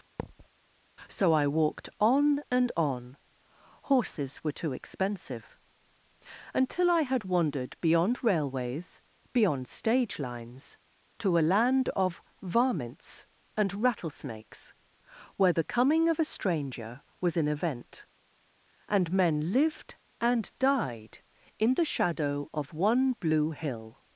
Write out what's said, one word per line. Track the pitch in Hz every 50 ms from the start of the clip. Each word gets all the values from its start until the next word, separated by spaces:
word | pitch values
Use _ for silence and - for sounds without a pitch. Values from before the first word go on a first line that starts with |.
| _ _ _ - - - - _ - _ _ _ _ _ _ _ _ _ _ - -
So | - - - 202 170
I | 160 151 147
walked | 143 147 160 156 151 - - - - _ _
on | 208 226 262 285 294 294 285 277 - _
and | 247 254 247 247 -
on, | - 160 147 131 123 123 123 127 _ _ _ _ _ _ _ _ _ - - - _ _
horses | - 277 254 220 - - - 139 131 - -
were | - 156 -
too | - - 151
expensive, | 131 120 - - - - 185 202 208 - - - 127 113 - - - _ _ _ _ _ _ _ _ _ _ _ _ _ - - - - - - -
until | 262 262 - - - 359 349
I | 339 330
had | 294 247 262 240 -
wandered | 185 180 175 165 151 - 135 127 - - _
beyond | - 160 165 165 170 208 254 -
railways, | - 233 185 160 147 135 131 131 123 123 123 156 180 - - - _ _ _ _ _ _
beyond | _ 196 220 175 143 131 127
stage | - - - - 233 233 262 247 - - -
lines, | 139 123 123 120 117 117 123 131 - - - _ _ _ _ _ _ _ _ _
to | - 196 170
a | 170 156
land | 160 185 208 233 254 269 262 254 -
of | - - 190 185 175 - _ _ _ _
"varmints" | - 185 170 233 254 262 226 160 123 117 131 _ - - - - - _ _ _ _ _ _
and | - 202 196 196 202
rattlesnakes, | 220 247 226 - - 156 - - - 135 113 107 - _ - - - - - _ _ _ _ _ _ - - - - - _
where | - 190 180
the | 165 170 151
coming | - - 240 254 269 311 320 330 330
of | 320 -
a | 311 -
stranger | - - - 202 170 156 143 135 123 - 110 110 120 127 _ _ _ _
was | 185 175 -
an | 175 147
event, | 147 151 147 - 165 131 120 - _ - - - _ _ _ _ _ _ _ _ _ _ _ _ _ _ _ _ -
and | 220 196 180 160
men | 175 190 180 170 151 151 151 170
lived | 202 262 302 320 - - - - - _ _ _ _ _
and | 226 240 247 233 214 - _ _
died | 247 269 277 254 165 131 120 113 110 110 - - _ _ _ _ _ - _ _
in | 214 233 254
the | 349 330
shadow | - - - 208 175 160 - 151 143 143 143 147 -
of | - 156 143 -
one | - 156 180 214 240 254 262 262
blue | 247 _ - 160 156 156 151 160
hill. | 156 - - 147 123 113 113 110 120 _ _ _ _